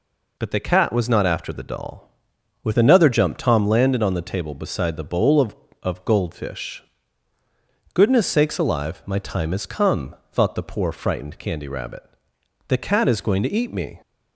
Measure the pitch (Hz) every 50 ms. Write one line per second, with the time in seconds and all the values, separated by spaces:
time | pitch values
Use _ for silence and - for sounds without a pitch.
0 | _ _ _ _ _ _ _ _ 117 - - 104 - - 175 190 170 - - 120
1 | 113 120 120 107 95 90 82 80 - - 78 - - - 60 - - - - -
2 | - _ _ _ _ _ _ _ _ _ _ _ _ 110 107 123 113 123 165 190
3 | 170 139 113 123 98 82 - - - 127 117 110 104 101 110 117 131 135 131 117
4 | 110 98 92 87 82 - - 95 80 76 71 71 80 - - - 92 85 78 78
5 | 76 82 87 87 104 135 156 151 131 104 - _ _ _ _ _ - 92 87 -
6 | _ - 110 101 92 82 - - - - 92 - - - - - _ _ _ _
7 | _ _ _ _ _ _ _ _ _ _ _ _ _ _ _ _ _ _ _ -
8 | 196 220 262 247 185 - - 156 151 151 - - 165 120 85 71 73 80 80 -
9 | _ - 98 98 - - - 92 80 80 90 104 - - - - 208 196 135 82
10 | 67 67 - _ _ _ _ - 107 - - 92 87 - - 107 95 85 - -
11 | - 104 82 60 64 76 76 _ - 104 85 76 73 69 67 65 60 58 53 -
12 | _ _ _ _ _ _ _ _ _ _ _ _ _ - 131 123 - - 202 214
13 | 233 160 117 104 - 110 95 95 107 143 185 220 247 - 101 98 78 62 - -
14 | _ _ _ _ _ _ _